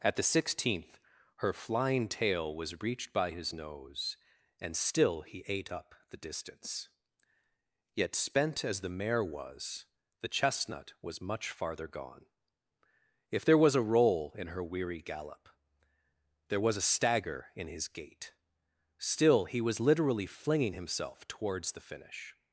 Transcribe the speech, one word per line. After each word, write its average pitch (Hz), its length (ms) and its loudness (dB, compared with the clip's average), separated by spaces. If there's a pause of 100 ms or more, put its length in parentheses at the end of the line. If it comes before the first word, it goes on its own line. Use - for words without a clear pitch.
At 104 120 4
the - 80 0
sixteenth - 760 0 (380)
her 95 160 0
flying 123 560 0
tail 85 440 0
was 82 280 -6
reached 120 320 -6
by 90 180 0
his 85 220 -6
nose 73 640 -8 (420)
And 82 160 -6
still 98 460 2
he - 260 -14
ate 98 240 -4
up 87 220 -8 (160)
the - 80 -12
distance. - 720 -10 (1040)
Yet 92 200 0
spent - 500 0
as 101 160 -2
the 92 80 -4
mare 104 340 0
was, 69 600 -8 (360)
the 113 60 -6
chestnut - 760 -2
was 85 200 -6
much 101 280 -6
farther 82 380 -4
gone. 65 400 -12 (1040)
If 110 120 -2
there 160 140 8
was 151 180 8
a 135 60 4
roll 107 560 4
in 90 100 -6
her 87 160 -6
weary 87 380 -4
gallop, 76 480 -10 (1000)
there 101 100 0
was 107 180 2
a 95 100 2
stagger 92 680 2
in 92 120 -8
his 80 200 -6
gait; - 460 -14 (680)
still 139 460 6
he 123 160 -2
was 113 180 0
literally 131 480 4
flinging 143 460 0
himself - 560 -6
towards 95 440 -4
the - 100 -14
finish. - 540 -14 (180)